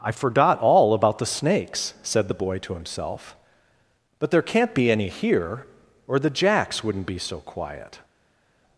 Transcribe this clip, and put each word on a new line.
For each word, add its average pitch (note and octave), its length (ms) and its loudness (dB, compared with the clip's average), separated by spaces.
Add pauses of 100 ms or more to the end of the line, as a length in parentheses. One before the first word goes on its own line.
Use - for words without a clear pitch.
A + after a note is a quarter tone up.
"I A2 80 -2
forgot C#3 480 2
all A#2+ 360 6
about G#2+ 240 2
the A#2 80 -4
snakes," - 720 -2
said G#2+ 260 -2
the F#2+ 60 -4
boy F#2+ 260 -4
to - 140 -10
himself; E2 640 -10 (800)
"but D3+ 140 -2
there E3+ 100 6
can't A3+ 320 0
be A#2+ 160 4
any G#2+ 200 2
here, A2+ 580 -2 (400)
or C3 100 0
the C#3+ 140 0
jacks F3+ 520 0
wouldn't G2 220 -4
be F2+ 140 -6
so F2 220 -10
quiet." D2 580 -12 (760)